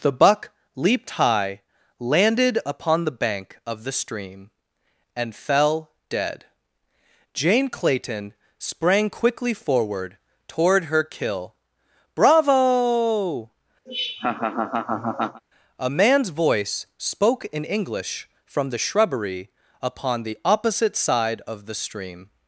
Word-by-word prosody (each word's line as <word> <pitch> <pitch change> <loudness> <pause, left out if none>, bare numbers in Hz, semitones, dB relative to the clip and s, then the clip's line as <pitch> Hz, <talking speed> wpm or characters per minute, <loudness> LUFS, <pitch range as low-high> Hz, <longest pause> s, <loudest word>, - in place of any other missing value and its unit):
The 145 - +3
buck 205 +11 +5 0.2
leaped 185 - +1
high, 100 -3 +1 0.4
landed 220 - +4
upon 160 +4 0
the 155 - 0
bank 105 -6 -4
of 110 -1 -7
the 135 - -5
stream, 100 -6 -5 0.7
and 120 -3 -4
fell 150 +2 +1 0.2
dead. - - -4 0.9
Jane 220 - +3
Clayton 110 - -2 0.2
sprang 200 +5 +1
quickly 240 0 0
forward 105 - -2 0.3
toward 180 +2 +3
her 155 0 +2
kill. 470 - -6 0.6
"Bravo!" 240 - +4 2.3
A 125 - -1
man's 225 - +4
voice 145 -11 0
spoke 230 +5 +1
in 150 0 -6
English 205 0 -4 0.2
from 140 -2 -3
the 120 - -4
shrubbery 105 - 0 0.3
upon 125 -1 -3
the 110 -1 -7
opposite 215 +2 +2
side 115 -1 +1
of 105 -2 -10
the 110 - -9
stream. 95 -3 -7
150 Hz, 105 wpm, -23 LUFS, -, 2.3 s, buck